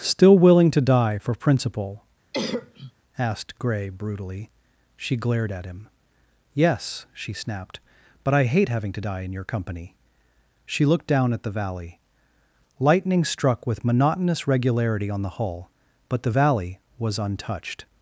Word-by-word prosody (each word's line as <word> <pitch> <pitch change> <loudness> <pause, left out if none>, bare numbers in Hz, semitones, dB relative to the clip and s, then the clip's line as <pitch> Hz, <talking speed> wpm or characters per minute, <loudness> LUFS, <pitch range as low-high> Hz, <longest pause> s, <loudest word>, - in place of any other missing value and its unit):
"Still 190 +1 +8
willing 175 -3 +8
to 150 - +3
die 120 -5 +3
for 120 +3 -4
principle?" 105 -6 -1 1.2
asked 115 -5 -5
Gray 110 -6 -3
brutally. 100 +1 -10 0.4
She 135 - -3
glared 115 -2 -2
at 95 -1 -9
him. 95 +4 -15 0.7
"Yes," - - 0
she - - -9
snapped. 100 -5 -9 0.4
"But 135 - +1
I 145 -1 +5
hate 175 +12 +3
having 110 -4 -4
to 105 - -8
die 95 -3 -6
in 95 0 -9
your 95 0 -9
company!" 90 -1 -9 0.7
She 150 - +1
looked 165 +4 +2
down 130 -5 +2
at 115 - -5
the 110 - -5
valley. 90 -4 -8 0.8
Lightning 175 +5 +3
struck 130 -6 -1
with 110 -2 -4
monotonous 155 +7 +1
regularity 120 -6 0
on 100 -1 -4
the 100 +4 -8
hull, 90 -4 -6 0.4
but 125 -2 -2
the 125 - -1
valley 115 -9 +1 0.2
was 110 -3 -3
untouched. 100 -2 -7
115 Hz, 145 wpm, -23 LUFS, 100-135 Hz, 1.2 s, Still